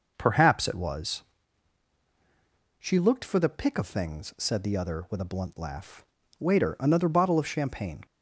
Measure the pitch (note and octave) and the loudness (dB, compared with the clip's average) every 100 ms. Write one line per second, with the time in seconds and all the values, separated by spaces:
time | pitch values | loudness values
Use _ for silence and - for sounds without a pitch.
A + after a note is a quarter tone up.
0 | _ - B2+ A#2 D#3+ - - F2+ F2 C#2+ | _ 0 0 6 6 6 -2 -4 -6 -6
1 | D#2 - _ _ _ _ _ _ _ _ | -8 -10 _ _ _ _ _ _ _ _
2 | _ _ _ _ _ _ _ _ - F#3 | _ _ _ _ _ _ _ _ 0 4
3 | F#3 B3+ - F#3+ E3 - C#4 - G#2+ G#2 | 4 2 0 0 0 0 -4 -2 -4 -4
4 | E2+ D#2 - - - A2 G2+ G2 F2 D#2+ | -4 -6 -12 -8 -4 -2 0 -2 -2 -6
5 | F2+ G2 F2+ F#2 F2+ - D#2+ C#2 - - | -6 -6 -4 -4 -6 -8 -8 -8 -12 -20
6 | _ _ _ _ D#3 G3 F#2+ - C#3 E3 | _ _ _ _ 0 2 2 0 2 2
7 | F3 E3+ F3+ D#3+ C#3+ - C3+ - F#2+ D2+ | 4 2 4 2 0 -4 -4 -4 -8 -8
8 | - _ | -16 _